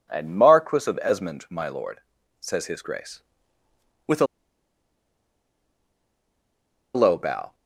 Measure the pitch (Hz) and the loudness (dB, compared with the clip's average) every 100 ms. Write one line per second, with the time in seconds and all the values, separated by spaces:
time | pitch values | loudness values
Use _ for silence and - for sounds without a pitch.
0 | _ 76 78 90 131 151 - 147 - 95 | _ -10 -6 4 8 8 4 -2 -2 -4
1 | 110 101 90 71 - 82 78 67 50 - | -2 -2 -4 -10 -12 -8 -8 -8 -10 -12
2 | _ _ _ _ - 90 - 82 - - | _ _ _ _ -6 -6 -4 -10 -8 -10
3 | - - _ _ _ _ _ _ _ _ | -10 -20 _ _ _ _ _ _ _ _
4 | - 151 117 _ _ _ _ _ _ _ | -4 0 0 _ _ _ _ _ _ _
5 | _ _ _ _ _ _ _ _ _ _ | _ _ _ _ _ _ _ _ _ _
6 | _ _ _ _ _ _ _ _ _ 127 | _ _ _ _ _ _ _ _ _ 2
7 | 107 82 78 53 50 _ | 4 4 -2 -6 -10 _